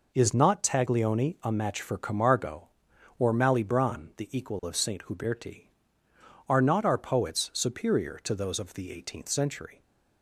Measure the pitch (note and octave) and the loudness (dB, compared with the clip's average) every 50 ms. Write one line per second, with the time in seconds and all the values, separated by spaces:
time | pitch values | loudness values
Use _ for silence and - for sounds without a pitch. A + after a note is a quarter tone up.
0 | _ _ _ C3 B2 G#2+ - A#2+ C#3+ F3+ G#3 - - - - C3+ B2+ A#2+ B2 A#2 | _ _ _ 2 2 4 6 6 6 4 4 2 -2 0 0 0 0 2 2 2
1 | A2 A2 A2 A2+ B2+ D#3 E3+ _ - A#2 A2 G#2+ G#2+ G#2 G2+ - - - G#2+ F#2+ | 2 2 2 0 0 -2 -4 _ -4 -2 -2 0 -2 -2 -4 -6 -6 -6 -6 -6
2 | - - A2 G#2 A2 B2 C3 G#2 E2 D#2 D2+ D#2+ - _ _ _ _ _ _ _ | -4 -4 -2 2 4 4 4 4 2 -8 -10 -12 -16 _ _ _ _ _ _ _
3 | - - _ _ B2+ A#2 A2+ A#2 B2+ C3+ C3 A#2+ G#2+ G2 A#2+ B2+ C3 A#2 E2+ D2 | -20 -20 _ _ 2 2 4 4 4 4 4 2 2 0 0 0 0 0 -2 -6
4 | D2+ D#2+ _ - G#2+ - - C3 - - G#2+ F#2 F2+ E2+ E2 - - A#2 G2+ E2+ | -12 -18 _ -12 -10 -6 -6 -8 -6 -6 -8 -6 -6 -6 -4 -4 -4 -4 -6 -8
5 | - - G#2 F2+ G#2+ A2+ A#2+ - - - - - _ _ _ _ _ _ _ _ | -8 -10 -8 -4 -4 -4 -4 -4 -8 -16 -16 -16 _ _ _ _ _ _ _ _
6 | _ _ _ _ - - - - _ - C3 C3 B2+ C#3 E3 G#3 G#3+ F#3+ C3+ - | _ _ _ _ -20 -20 -20 -20 _ 2 4 4 6 6 4 4 4 2 0 0
7 | - - C3+ B2+ G2+ D#2+ - - - - _ - - B2+ - - - A3+ G#3 B2 | 0 0 0 0 0 0 -2 -4 -6 -4 _ -2 -2 -2 -4 -2 0 2 2 2
8 | E2 C#2+ C#2+ - _ - A2 F#2+ G2 F#2+ F2 G#2 G2+ - - - F#2 - - E2+ | 0 -2 -8 -8 _ -4 -2 -2 -2 -4 -2 -4 -6 -8 -8 -10 -10 -8 -10 -10
9 | - - - E2 - - - C#3 C#3+ C#3+ - - - - - _ _ _ _ _ | -12 -12 -12 -12 -8 -4 -2 -2 -2 -2 -4 -8 -14 -16 -18 _ _ _ _ _
10 | _ _ _ _ | _ _ _ _